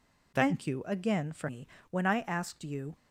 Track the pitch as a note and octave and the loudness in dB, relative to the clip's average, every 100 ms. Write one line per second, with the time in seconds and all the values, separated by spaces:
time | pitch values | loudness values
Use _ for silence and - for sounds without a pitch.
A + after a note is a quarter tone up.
0 | _ _ _ - C4+ - - C3+ - G3 | _ _ _ 4 4 4 0 -4 -2 -2
1 | A3 G3 D3 D#3+ C#3+ A#2+ C#3+ - - F#3 | 2 0 0 -4 -6 -8 -14 -20 -4 0
2 | F#3 A3+ A#3 E3+ F3 - D3+ C#3+ C#3 - | 2 2 0 -4 -4 -10 -6 -6 -6 -10
3 | _ | _